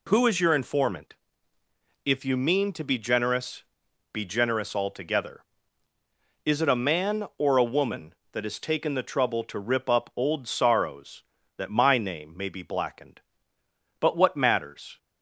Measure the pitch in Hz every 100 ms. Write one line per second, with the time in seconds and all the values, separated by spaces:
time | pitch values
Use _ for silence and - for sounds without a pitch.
0 | - 220 240 180 175 147 123 147 131 82
1 | 78 - _ _ _ _ _ _ _ _
2 | - 135 135 131 139 190 202 180 139 127
3 | 110 123 123 123 123 - _ _ _ _
4 | _ 110 98 107 120 113 101 104 98 -
5 | 85 104 - - _ _ _ _ _ _
6 | _ _ _ _ 151 147 156 123 131 170
7 | 196 214 208 _ 147 131 120 135 131 87
8 | 78 _ _ 110 104 - - 160 156 135
9 | 117 143 123 117 113 107 101 131 - 120
10 | - - 139 151 123 - 123 113 82 71
11 | - - _ _ _ - 95 107 131 131
12 | 98 82 76 85 98 92 82 90 80 -
13 | 69 - _ _ _ _ _ _ _ _
14 | - 170 180 147 127 104 73 71 - -
15 | _ _